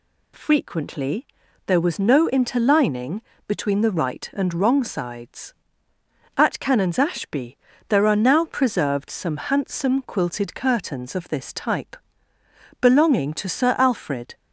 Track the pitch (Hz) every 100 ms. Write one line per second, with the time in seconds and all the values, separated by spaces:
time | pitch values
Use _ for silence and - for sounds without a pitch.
0 | _ _ _ - - 302 - 170 151 -
1 | 135 196 - _ _ _ - 180 175 170
2 | 196 277 330 269 240 247 233 311 226 127
3 | 127 208 _ _ - 196 220 202 220 180
4 | 131 - - - 185 170 202 285 233 -
5 | 123 120 123 - - _ _ _ _ _
6 | _ _ _ - 302 - - 247 185 170
7 | 320 - - 143 120 - _ _ _ 202
8 | 208 208 233 302 339 - 254 - 143 139
9 | - - 160 151 - 285 277 - 262 269
10 | - - 175 - 196 - 262 233 - 131
11 | 123 185 - 139 - - - 175 - -
12 | _ _ _ _ _ _ - - 247 262
13 | 330 214 139 151 185 - 247 - 254 240
14 | - 127 240 - _